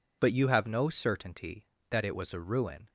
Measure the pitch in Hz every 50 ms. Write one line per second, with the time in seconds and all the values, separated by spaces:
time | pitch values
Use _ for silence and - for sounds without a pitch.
0 | _ _ _ _ - 123 117 127 135 131 127 110 110 113 110 120 139 160 156 -
1 | - 120 104 - - 95 82 - - 82 - - _ _ _ _ _ _ - 110
2 | 104 101 - 92 90 - - 87 85 87 113 131 120 87 71 78 - _